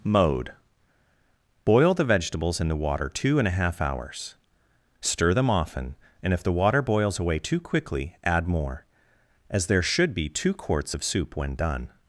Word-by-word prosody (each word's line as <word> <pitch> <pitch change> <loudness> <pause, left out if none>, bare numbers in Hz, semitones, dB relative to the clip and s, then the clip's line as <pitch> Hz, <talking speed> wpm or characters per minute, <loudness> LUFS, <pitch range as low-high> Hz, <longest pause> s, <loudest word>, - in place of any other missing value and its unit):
Mode. 90 -12 +2 1.1
Boil 125 - +7
the 180 -2 +1
vegetables 85 - 0
in 80 - -1
the 80 - -1
water 75 -2 -2
two 140 +3 0
and 135 - +3
a 90 -1 -2
half 90 -2 -1
hours; 65 -4 -5 0.7
stir 85 +1 +2
them 130 +1 +3
often, 75 - -2 0.3
and 95 +2 +1
if 90 - -1
the 90 - 0
water 100 +10 +4
boils 105 -6 0
away 85 -3 0
too 165 - -2
quickly, 140 - -4
add 85 0 +1
more, 75 -7 -3 0.7
as 95 -5 0
there 95 -3 +3
should 170 - +2
be 80 -3 -2
two 185 - -1
quarts 75 - -3
of - - -7
soup - - -2
when 70 -2 -4
done. 70 -4 -4
85 Hz, 175 wpm, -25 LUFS, 75-105 Hz, 1.1 s, Boil